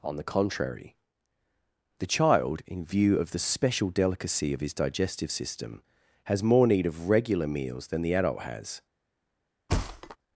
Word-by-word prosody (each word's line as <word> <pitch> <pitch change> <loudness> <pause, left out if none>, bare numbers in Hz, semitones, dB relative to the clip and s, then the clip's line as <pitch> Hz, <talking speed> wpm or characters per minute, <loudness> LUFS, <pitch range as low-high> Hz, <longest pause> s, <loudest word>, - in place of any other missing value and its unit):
On 75 - -6
the 75 - -8
contrary, 95 -10 -3 1.0
the - - -5
child, 80 - +3
in 90 -2 -9
view 100 +4 +3
of 85 0 -3
the 85 - -3
special 110 - +1
delicacy 90 -6 0
of 70 - -8
his 75 - -4
digestive - - -3
system, - - -6 0.4
has 100 0 -1
more 120 +3 +7
need 95 -5 +3
of 85 +3 -5
regular 110 -7 +3
meals 65 -4 -6
than 80 - -3
the 85 +1 -1
adult 95 0 0
has. - - -9
90 Hz, 145 wpm, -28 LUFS, 75-100 Hz, 1.0 s, more